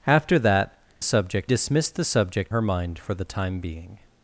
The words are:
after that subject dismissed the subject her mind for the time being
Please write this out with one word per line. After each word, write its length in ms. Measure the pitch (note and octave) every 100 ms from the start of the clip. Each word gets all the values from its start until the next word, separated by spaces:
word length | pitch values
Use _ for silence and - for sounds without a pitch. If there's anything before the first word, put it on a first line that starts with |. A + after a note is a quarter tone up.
| -
after 320 | D3+ - F3
that 340 | A2 G2 G2+ _ _ _
subject 480 | - A2 F#2 G2+
dismissed 500 | - B2 - C#3+ D#3
the 100 | -
subject 480 | E3 A#2+ F#2+ G2+ F#2
her 140 | A2+
mind 380 | A2 F2+ F2 E2+
for 140 | -
the 100 | F#2
time 360 | F#2+ - F#2 F#2
being 380 | F2 D#2+ F2+ G2 _ _